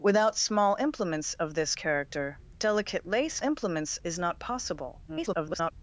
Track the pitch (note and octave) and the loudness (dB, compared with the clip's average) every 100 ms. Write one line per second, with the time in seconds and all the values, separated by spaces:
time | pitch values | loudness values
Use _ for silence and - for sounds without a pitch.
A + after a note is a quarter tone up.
0 | G3+ G#3 G#3+ - - G#3 G3+ G3+ C#4+ C#4+ | 6 6 4 2 2 4 4 4 0 0
1 | F#3 D#3 D3+ - D#3+ D3+ D3+ - E3 C#3+ | -2 -2 -4 -4 -2 0 0 0 0 0
2 | C#3 D3 C#3 C#3+ - - G#3+ G#3 G3+ F#3+ | 0 -4 -4 -6 -18 -2 2 2 0 -4
3 | E3+ A3 D#4 - C4 D4+ G#3 D#3+ D3+ - | 0 0 0 0 -2 0 0 -2 -2 -4
4 | F3 E3+ F3 - - B3 - D#3+ B2+ - | -6 -2 -2 -2 -6 -6 -4 -6 -8 -12
5 | - D#3+ D#4+ E3+ D3+ E3+ E3 - | -10 -6 -2 -2 -2 -2 -2 -2